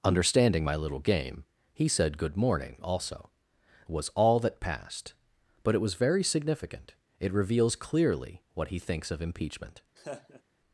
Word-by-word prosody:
Understanding 90 0 +5
my 75 0 0
little 75 -3 -5
game, 75 -7 -1 0.3
he 155 0 +1
said 75 - +2
good 80 0 -4
morning, 100 - 0
also. 90 0 -5 0.6
Was - - -4
all 115 +2 +6
that 115 - -2
passed, - - -7 0.5
but - - +2
it - - +3
was 105 -4 -1
very 170 - +3
significant. 160 -4 -2 0.3
It 95 0 -3
reveals 115 +3 +3
clearly 160 0 -1
what - - -5
he 90 - -6
thinks 85 -2 -6
of 85 -1 -5
impeachment. 85 -2 -8
95 Hz, 145 wpm, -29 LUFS, 80-120 Hz, 0.6 s, all